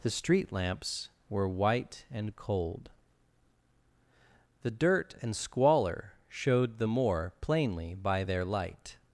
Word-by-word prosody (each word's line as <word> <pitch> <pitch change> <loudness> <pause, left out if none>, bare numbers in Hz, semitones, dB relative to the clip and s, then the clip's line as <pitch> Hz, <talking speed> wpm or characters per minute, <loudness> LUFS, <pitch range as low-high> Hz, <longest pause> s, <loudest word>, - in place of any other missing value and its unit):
The 120 - 0
street 175 - +2
lamps 90 -1 -3 0.2
were 100 -2 0
white 105 +6 0
and 105 -2 -6
cold. 90 -5 -4 1.7
The 120 - -1
dirt 170 +11 +2
and 115 -3 -4
squalor - - +3 0.2
showed 125 -3 +2
the 110 - +1
more 110 -7 +1
plainly 100 - 0
by 95 0 0
their 95 -1 -1
light. 95 -1 -5
105 Hz, 120 wpm, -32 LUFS, 95-120 Hz, 1.7 s, squalor